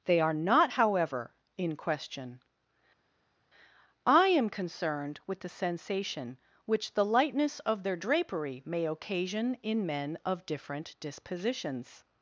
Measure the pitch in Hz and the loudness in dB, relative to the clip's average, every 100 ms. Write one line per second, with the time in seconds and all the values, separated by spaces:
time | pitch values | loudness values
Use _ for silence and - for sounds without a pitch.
0 | - 170 160 156 170 262 302 247 220 190 | 4 4 4 2 4 4 4 4 4 4
1 | 165 127 117 _ _ - 175 151 - 147 | 0 -2 -8 _ _ -4 -4 -2 -2 -4
2 | - - 123 127 _ _ _ _ _ _ | -4 -10 -12 -14 _ _ _ _ _ _
3 | _ _ _ _ _ - - _ _ _ | _ _ _ _ _ -20 -20 _ _ _
4 | - 302 381 339 220 - 175 - 165 147 | 6 6 8 6 4 -2 -6 -2 -2 -2
5 | 143 147 - 190 175 - 180 175 - 196 | -6 -8 -8 -6 -8 -4 -2 -2 -4 -4
6 | 202 - 123 131 _ _ - 214 - - | -4 -6 -8 -12 _ _ -2 -2 0 0
7 | 202 226 294 269 294 - - 214 190 180 | 4 4 2 2 0 0 -2 -2 -2 -4
8 | 190 311 349 175 147 131 151 170 160 156 | 0 0 0 -4 -4 -6 -6 -2 -2 -4
9 | - 185 180 208 240 254 214 220 180 143 | -4 -4 -2 -2 -2 -4 -2 -2 0 -2
10 | 143 165 170 180 - 147 - 143 165 - | -4 -4 -4 -4 -4 -6 -4 -8 -8 -10
11 | 151 - - 175 208 254 156 131 123 - | -10 -10 -10 -4 -4 -4 -4 -6 -8 -18
12 | _ _ | _ _